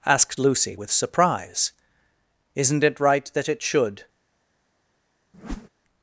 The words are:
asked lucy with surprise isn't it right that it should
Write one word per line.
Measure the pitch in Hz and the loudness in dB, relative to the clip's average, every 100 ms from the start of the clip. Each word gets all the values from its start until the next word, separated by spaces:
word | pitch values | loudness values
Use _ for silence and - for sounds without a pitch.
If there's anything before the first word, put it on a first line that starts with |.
asked | - 143 - - | 2 2 2 2
lucy | 135 127 101 | 0 2 -4
with | 95 101 | -6 -4
surprise | - 127 - 180 107 87 - - _ _ _ _ _ _ _ _ | -4 -2 2 2 0 -6 -6 -6 _ _ _ _ _ _ _ _
isn't | - 135 147 | -4 -2 2
it | 147 - | 0 2
right | 143 143 - | 0 0 -2
that | 147 139 | -6 -4
it | 151 | -6
should | - 151 113 101 - _ _ _ _ _ _ _ _ _ _ _ _ - - - - _ _ _ | -2 0 0 -4 -20 _ _ _ _ _ _ _ _ _ _ _ _ -20 -12 -12 -12 _ _ _